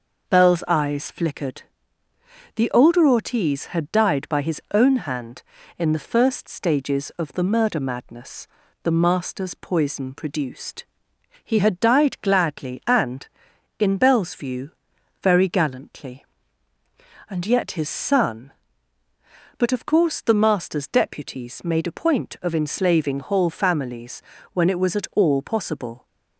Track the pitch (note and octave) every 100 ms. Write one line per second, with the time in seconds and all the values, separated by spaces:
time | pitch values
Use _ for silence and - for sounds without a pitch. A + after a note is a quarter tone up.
0 | _ _ _ F#3 F3+ E3+ - D#3+ D3 D3
1 | - - E3 - C3+ - - _ _ _
2 | _ _ _ - - - A3+ - D#4 F4
3 | D#4 A#3+ - A#3+ E3 C#3 - F3 D3 G#3+
4 | G#3+ C#3+ - D3 C#3+ D#3 _ G#3 C4 C4
5 | D#3+ B2+ A#2 B2+ _ - - - E3 D#3
6 | - A#3 C4 - - - F3 D3 - C#3
7 | - - D#3 - F#3 A3+ A3 D3+ C3+ B2
8 | - A#2+ B2+ - - _ _ _ E3+ E3
9 | F3 F3+ - - F#3 - - F3 C#3+ -
10 | C3 C3+ C#3+ D3+ C3+ - - - - _
11 | _ _ _ _ _ A3 G#3 F3+ A3+ C4+
12 | D4+ - G3 G3 E3 - C3 B2+ - B3
13 | B2+ C3 - _ _ _ _ _ G3 G3
14 | C4 B3 E3+ - C3+ B2+ C#3 _ _ _
15 | _ _ F#3+ F3+ F#3+ F#3+ D3+ C3 - -
16 | C3 C3 _ _ _ _ _ _ _ _
17 | _ - - F#3 F3+ A#3+ G#3+ - D3+ -
18 | - C#4 D#3 A2 C3+ _ _ _ _ _
19 | _ _ _ - - _ A#3+ B3 - D#4+
20 | E4+ - - G#3 G#3+ G3+ - D3+ - B3+
21 | - - C#3 C3 A#2+ - E3+ D#3+ E3 -
22 | E4 C4+ C3 - F3 D#3+ D3+ - F#3 E3+
23 | C#3+ C#3 - G3 F3 - F#3 D#3+ B2+ A#2+
24 | A#2+ - - - - F3+ E3+ F3+ F#3 G3+
25 | - - F3 C#3 - A3 - C#3 A#2 A#2+
26 | _ _ _